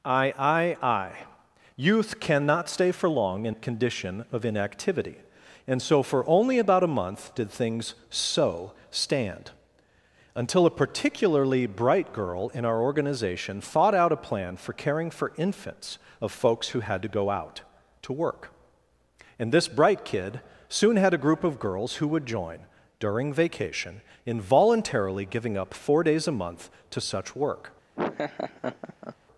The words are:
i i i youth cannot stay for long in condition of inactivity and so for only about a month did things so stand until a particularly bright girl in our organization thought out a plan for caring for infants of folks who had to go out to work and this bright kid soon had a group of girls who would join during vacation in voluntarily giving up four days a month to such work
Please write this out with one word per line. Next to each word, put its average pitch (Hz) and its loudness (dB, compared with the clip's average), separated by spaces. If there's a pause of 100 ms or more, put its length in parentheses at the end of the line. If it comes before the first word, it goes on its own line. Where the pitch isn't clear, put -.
i 131 2
i 156 0
i 101 0 (640)
youth 208 2
cannot 147 2
stay 180 0
for 180 -2
long 107 0
in 110 -4
condition 113 -4
of 117 -4
inactivity 104 -4 (500)
and 127 -2
so 143 4
for - 0
only 240 4
about 190 4
a 160 0
month 98 -4
did 107 -4
things 113 -4 (120)
so 98 -2 (180)
stand - -4 (840)
until 170 4
a 160 2
particularly 139 2
bright 123 2
girl 92 -4
in 120 -4
our 113 2
organization 117 -2
thought 196 2
out 170 6
a 147 6
plan 92 -6
for - -10
caring 160 -2
for - -4
infants - -6 (240)
of 107 -2
folks - 2
who 123 -2
had 104 -4
to 107 -8
go 101 0
out 82 -6 (420)
to 131 -8
work - -6 (880)
and 117 -2
this 165 4
bright 156 4
kid 104 -4 (280)
soon 214 2
had 190 4
a 135 -4
group 156 4
of 151 0
girls 101 -4
who 151 -2
would 151 -2
join 85 -6 (400)
during 117 -2
vacation 104 -2 (220)
in 117 -2
voluntarily 110 4
giving 113 -4
up 95 -6
four 151 2
days 156 2
a 170 0
month 87 -6 (220)
to 135 -6
such - -6
work 131 -4 (1700)